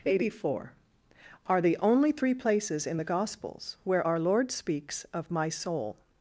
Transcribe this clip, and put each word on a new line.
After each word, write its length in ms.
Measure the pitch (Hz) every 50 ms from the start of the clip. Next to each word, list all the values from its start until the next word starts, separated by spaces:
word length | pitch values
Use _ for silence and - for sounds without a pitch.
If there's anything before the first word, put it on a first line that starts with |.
| -
Eighty 380 | 190 190 185 240 214 - -
four, 320 | - 156 127 98 - - - _ _ _ _ _ _ _ _ - - - - - _
are 160 | - 185 185
the 160 | 170 175 165
only 340 | - - 214 240 262 285 302
three 220 | 294 - 262 262 254
places 540 | 254 - 226 208 208 208 - 160 151 -
in 100 | 127 165
the 80 | 160 160
Gospels 720 | 165 175 180 214 214 - - - 85 - - - - - _ _
where 200 | 185 185 180
our 180 | - 165 165 165
Lord 320 | 165 175 196 226 262 247
speaks 540 | - - - - 156 143 147 - - - -
of" 260 | _ - 175 156 -
My 180 | 175 165 156 160
soul." 480 | 156 - - 185 170 147 110 107 107 _ _ _ _ _